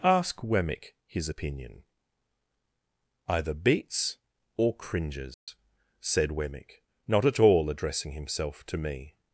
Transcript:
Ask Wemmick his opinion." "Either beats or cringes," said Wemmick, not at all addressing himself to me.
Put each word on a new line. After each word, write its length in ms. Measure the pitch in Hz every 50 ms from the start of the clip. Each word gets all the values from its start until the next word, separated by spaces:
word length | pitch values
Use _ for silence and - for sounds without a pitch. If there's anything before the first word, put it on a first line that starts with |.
| -
Ask 380 | 185 185 185 175 - - -
Wemmick 540 | - 110 113 98 87 78 64 - - - _ _ _
his 240 | _ - 87 78
opinion." 560 | 78 76 - - 73 71 67 64 57 50 - _ _ _ _ _ _ _ _ _ _ _ _ _ _ _ _ _ _ _ _ _ _ _ _ _ _ _ _ _
"Either 260 | - 90 82 76 80 -
beats 640 | 76 87 117 147 - - _ - - - - - _ _ _ _ _ _ _ _
or 180 | - 113 117 113
cringes," 800 | - - - - 87 82 76 69 69 67 65 64 _ _ - - _ _ _ _ _ _ _ _ _
said 320 | - - - - 76 73
Wemmick, 520 | 76 76 73 71 69 65 - _ - _ _ _ _ _ _
not 200 | - 107 104 107
at 120 | 143 131
all 320 | - 110 107 95 82 78 76
addressing 440 | 76 - - 78 71 - - 78 73
himself 520 | 76 73 - - - 78 73 - - -
to 100 | - -
me. 380 | 82 78 76 71 65 67 67 _ _ _ _